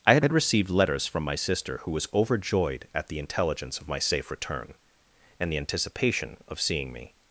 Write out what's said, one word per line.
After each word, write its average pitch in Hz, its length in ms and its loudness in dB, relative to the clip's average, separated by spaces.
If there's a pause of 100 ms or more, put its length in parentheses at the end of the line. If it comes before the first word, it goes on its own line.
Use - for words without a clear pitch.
I 113 120 8
had 151 100 6
had 143 100 4
received 107 380 2
letters 90 340 4
from - 180 -4
my 73 120 -2
sister, - 480 -2
who 87 80 -4
was 78 240 -2
overjoyed 98 800 0
at 73 140 -2
the 78 100 -6
intelligence 73 600 -2
of 76 100 -12
my 71 100 -4
safe - 340 -2
return, - 420 -6 (640)
and 85 140 -2
the 78 60 0
anticipation 73 800 -2 (100)
of - 140 -10
seeing 69 320 -4
me. 58 220 -16 (160)